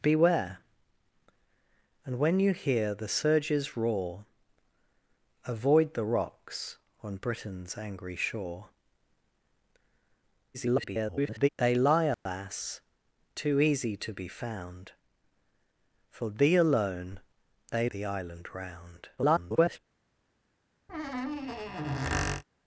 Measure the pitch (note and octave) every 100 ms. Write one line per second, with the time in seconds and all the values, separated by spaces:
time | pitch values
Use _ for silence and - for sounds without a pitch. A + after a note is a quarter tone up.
0 | D3+ D#3 E3+ D#3+ F#2 F#2+ _ _ _ _
1 | _ _ _ _ _ _ _ _ _ _
2 | - B2 D3+ F#3+ G3 F#3 C#3+ A#2+ G#2+ G#2
3 | G#2+ - D3+ D#3 D3 D3 C3+ A#2+ A#2 G#2
4 | F2+ F2+ - _ _ _ _ _ _ _
5 | _ _ _ _ - A2+ C3 D#3 D#3 B2
6 | G#2+ A2+ F2 _ - - - - _ _
7 | G#2+ G2 B2 A2+ A2 F#2+ F2+ - G#2+ F#2+
8 | F#2 F2 - A2+ F#2 F2 G#2 _ _ _
9 | _ _ _ _ _ _ _ _ _ _
10 | _ _ _ _ _ B2 A#2+ B2+ - G2+
11 | A2 F#2+ C#3+ - C#3+ - B2 B2 C3+ E3
12 | D#3+ B2 F#2+ F#2 G2+ - - - _ _
13 | _ _ _ - D3 C#3+ D3+ C#3 A#2 G2+
14 | - G2 F2+ - A#2 G#2+ F2 F2+ F#2+ _
15 | _ _ _ _ _ _ _ _ _ _
16 | _ - A2 G#2+ C#3+ F3+ D#3+ B2 G2+ F2+
17 | F2+ F#2+ - _ _ _ _ A#2 A#2+ G2+
18 | G2+ G2 F2+ E2+ F2 F#2 F#2 F2 F2 F2
19 | - - C#3 E3+ F2+ A2 E3+ - _ _
20 | _ _ _ _ _ _ _ _ - D#4+
21 | C#4 B3+ C4+ D4 C4 A3+ G#3+ - D3 C3
22 | C3 G1+ G1+ G1+ - _